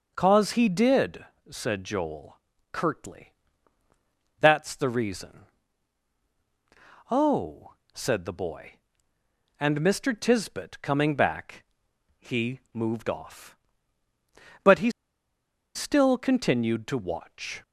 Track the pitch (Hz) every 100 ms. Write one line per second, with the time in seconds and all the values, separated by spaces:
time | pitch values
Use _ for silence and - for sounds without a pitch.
0 | _ - 185 208 196 233 233 170 240 262
1 | 92 - - _ _ - 123 101 95 104
2 | 80 76 78 _ _ _ _ - 170 -
3 | - - - _ _ _ _ _ _ _
4 | _ _ _ _ 151 151 - - 139 120
5 | 107 90 82 - - _ _ _ _ _
6 | _ _ _ _ _ _ _ _ - -
7 | - 247 302 190 82 73 - _ _ -
8 | - 107 87 87 90 73 - _ _ _
9 | _ _ _ _ _ _ 147 151 165 196
10 | 285 226 - 240 - 98 87 - - 143
11 | 147 139 95 78 - - _ _ _ _
12 | _ _ - 123 117 131 _ 113 113 113
13 | - 80 - - - _ _ _ _ _
14 | _ _ _ - - - 190 190 233 -
15 | _ _ _ _ _ _ _ - - 294
16 | 269 247 - 254 - 123 113 113 110 131
17 | 90 80 - - - - _